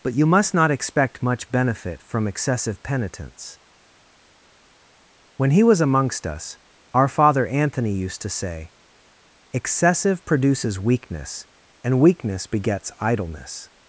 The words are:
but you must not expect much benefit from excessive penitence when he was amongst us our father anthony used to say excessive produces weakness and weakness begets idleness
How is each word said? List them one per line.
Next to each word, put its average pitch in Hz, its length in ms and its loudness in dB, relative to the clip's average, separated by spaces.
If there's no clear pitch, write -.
but 127 120 -4
you 147 100 4
must 185 280 2
not 160 180 2
expect - 520 -2
much 123 280 -2
benefit 120 520 -2
from 110 280 -4
excessive 117 540 -4
penitence 104 760 -8
when 135 160 2
he 185 120 6
was 220 180 6
amongst 135 460 2
us - 320 -10
our 131 140 4
father 139 400 2
anthony 131 460 -2
used 92 280 -4
to 101 80 -6
say 82 440 -8
excessive 175 760 0
produces 135 540 0
weakness 95 680 -4
and 127 180 0
weakness 131 440 2
begets 104 560 -4
idleness 87 680 -4